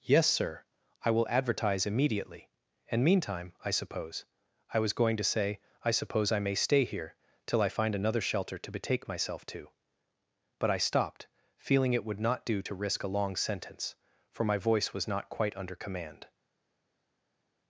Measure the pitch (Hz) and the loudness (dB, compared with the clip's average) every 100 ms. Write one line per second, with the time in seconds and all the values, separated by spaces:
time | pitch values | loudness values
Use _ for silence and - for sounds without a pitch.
0 | - 147 156 - 92 80 _ _ _ _ | 6 4 4 0 -2 -4 _ _ _ _
1 | 120 113 117 120 127 110 110 98 104 110 | 2 2 4 2 2 0 0 2 0 2
2 | 143 104 - 85 - _ _ _ _ 117 | 2 0 -4 -12 -18 _ _ _ _ 2
3 | 143 190 - 90 90 _ 104 - - 92 | 4 4 2 -6 -8 _ -4 -2 -4 -6
4 | 80 - - _ _ _ _ 113 110 - | -6 -10 -14 _ _ _ _ 0 0 2
5 | 113 107 101 110 101 104 _ _ 123 113 | 2 2 0 0 0 -4 _ _ -2 -2
6 | 113 107 104 107 101 101 - 143 127 95 | 0 0 2 2 0 -2 4 4 4 -2
7 | 82 - _ _ - 117 101 - 110 104 | -6 -12 _ _ -2 2 2 2 0 2
8 | 104 110 - 104 95 92 - 101 - 131 | 2 0 0 -2 -4 -8 -8 -8 -2 -2
9 | - 87 - 82 - 87 73 _ _ _ | -2 -6 -4 -6 -10 -12 -14 _ _ _
10 | _ _ _ _ _ _ 110 98 - 139 | _ _ _ _ _ _ 0 2 2 0
11 | 87 - - _ _ _ - 135 131 123 | 0 -6 -20 _ _ _ 2 2 4 0
12 | 107 101 113 123 - 101 - 92 101 - | -2 0 0 0 0 -2 -2 -4 -4 -2
13 | 98 101 98 95 - 98 - - - - | -2 0 0 -2 -4 -4 -8 -10 -12 -12
14 | _ _ _ - 107 104 113 110 - 101 | _ _ _ -2 0 2 4 2 0 -4
15 | - 98 - - 104 98 95 92 - 92 | -4 -4 -4 -2 -2 -2 -10 -8 -6 -6
16 | 80 80 - _ _ _ _ _ _ _ | -8 -12 -20 _ _ _ _ _ _ _
17 | _ _ _ _ _ _ | _ _ _ _ _ _